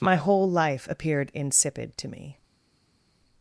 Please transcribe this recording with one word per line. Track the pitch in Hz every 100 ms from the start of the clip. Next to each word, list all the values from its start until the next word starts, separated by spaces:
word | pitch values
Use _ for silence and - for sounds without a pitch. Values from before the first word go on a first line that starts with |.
My | 190
whole | 180 156 196 190
life | 175 156 135 -
appeared | - 160 147 135
insipid | - 139 - 147 - 117 -
to | 135
me. | - - - _ _ _ _ _ _ _ _ _ _